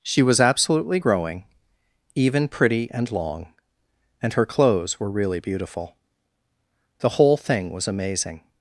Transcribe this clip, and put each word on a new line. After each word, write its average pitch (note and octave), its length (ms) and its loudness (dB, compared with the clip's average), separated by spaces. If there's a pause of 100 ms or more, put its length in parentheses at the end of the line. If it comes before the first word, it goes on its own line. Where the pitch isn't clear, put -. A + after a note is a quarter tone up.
She - 180 0
was B2+ 180 4
absolutely D#3 600 2
growing F2+ 480 -2 (760)
even C#3 300 0
pretty A#2 420 0
and A#2+ 220 -4
long, E2 400 -6 (680)
and A#2 120 -4
her A#2 120 2
clothes G#2+ 540 2
were G2+ 100 -6
really G2 300 -2
beautiful. F#2 600 -8 (1040)
The A#2+ 100 2
whole D3 260 6
thing G2 340 -4
was F2+ 160 -6
amazing. F#2+ 560 -6 (180)